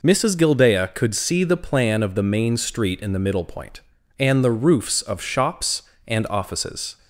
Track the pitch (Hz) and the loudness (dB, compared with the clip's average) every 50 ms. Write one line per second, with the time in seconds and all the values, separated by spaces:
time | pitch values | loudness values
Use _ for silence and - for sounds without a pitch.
0 | - 151 196 - - 220 190 165 165 156 147 123 127 120 104 92 92 - - - | 4 4 2 4 2 0 2 2 4 4 6 6 6 6 6 4 0 -2 -2 -2
1 | 127 113 101 - - - 170 180 185 170 180 170 - - - 135 123 110 110 110 | -2 -2 -2 -2 -2 -2 0 0 2 0 0 -2 -2 -2 0 2 2 2 2 0
2 | 107 98 92 104 101 101 101 107 113 117 117 113 - - - 117 110 92 92 - | 0 0 0 0 0 0 0 0 0 0 0 -2 -4 -6 -2 -2 -2 -2 -2 -4
3 | - 101 98 95 95 98 95 95 85 - - - 64 - - - _ _ _ _ | -4 -4 -2 0 0 0 0 -2 -4 -6 -10 -14 -14 -14 -18 -20 _ _ _ _
4 | _ _ _ - 139 135 135 135 127 123 117 110 127 170 170 117 101 - - - | _ _ _ -2 0 2 2 4 2 2 2 2 4 4 4 4 2 -2 -4 -4
5 | - - 101 90 - - - 135 131 156 170 - - - - - _ _ _ _ | -4 -6 -8 -6 -6 -4 -2 -2 -2 -2 -4 -6 -6 -6 -6 -6 _ _ _ _
6 | _ - 113 113 107 - 104 101 92 - 90 - - - - - - - - _ | _ -4 -2 -2 -2 -2 -4 -4 -4 -4 -8 -8 -8 -8 -8 -10 -12 -12 -12 _
7 | _ | _